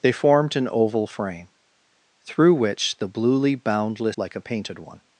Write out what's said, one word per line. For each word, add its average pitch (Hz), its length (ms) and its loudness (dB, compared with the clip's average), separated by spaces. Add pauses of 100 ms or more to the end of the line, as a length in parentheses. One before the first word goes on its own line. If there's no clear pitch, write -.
They 127 100 4
formed 147 440 2
an 127 120 0
oval 110 380 0
frame, 90 440 -8 (720)
through 170 340 4
which 110 420 -2
the 107 100 -4
bluely 131 480 2
boundless 110 640 -2
like 95 180 -6
a 101 60 -6
painted 101 380 -8
one. 80 220 -18 (180)